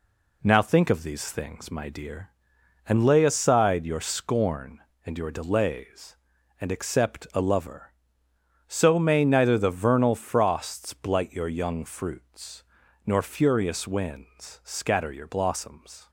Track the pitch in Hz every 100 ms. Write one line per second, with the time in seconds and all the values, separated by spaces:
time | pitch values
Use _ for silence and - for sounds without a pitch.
0 | _ _ _ _ 101 107 - 165 175 82
1 | 78 73 - - 73 78 - 80 73 73
2 | 73 76 95 _ _ _ _ _ - 110
3 | 120 151 151 - - 120 107 90 82 80
4 | - - - 120 104 76 65 69 _ _
5 | - 85 80 82 82 95 95 65 65 -
6 | - _ _ _ _ _ 92 95 - 135
7 | 113 - - 95 92 98 82 71 - _
8 | _ _ _ _ _ _ _ - 165 170
9 | 160 151 143 135 123 117 98 90 113 123
10 | 123 110 - 120 104 85 - - - -
11 | 98 92 90 90 85 82 87 82 78 -
12 | 90 - _ - - - _ _ _ _
13 | - 98 - - 147 120 92 82 - 98
14 | 90 67 - _ - - - - - 98
15 | 80 67 76 95 92 - - 78 - -
16 | _